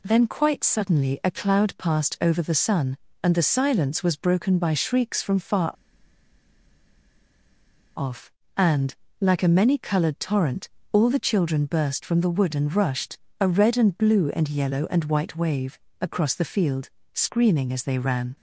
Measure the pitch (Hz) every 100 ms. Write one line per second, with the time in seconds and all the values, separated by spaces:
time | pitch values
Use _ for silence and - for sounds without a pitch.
0 | 190 226 233 - 302 294 - - 196 156
1 | 135 135 185 - 196 196 208 - 170 156
2 | 151 - 170 165 160 156 - 190 131 135
3 | - - 180 170 156 - 285 226 139 147
4 | 175 156 180 180 - 185 165 156 - 254
5 | 233 - - 196 - 196 165 - _ _
6 | - _ _ _ _ _ _ _ _ _
7 | _ _ _ _ _ _ _ _ _ -
8 | 139 120 - _ _ - 175 147 135 -
9 | - _ 190 180 175 175 226 277 - 196
10 | 165 151 - 208 151 131 - - - 208
11 | 233 269 - 208 165 151 147 165 143 -
12 | - 170 175 170 180 147 147 185 170 131
13 | - - - _ 190 175 214 247 220 175
14 | 214 214 147 - 147 143 139 135 151 170
15 | 151 151 160 160 165 143 131 - - _
16 | 180 - 147 - 170 - 160 135 - _
17 | - - - 233 240 156 127 127 - 131
18 | 127 123 123 131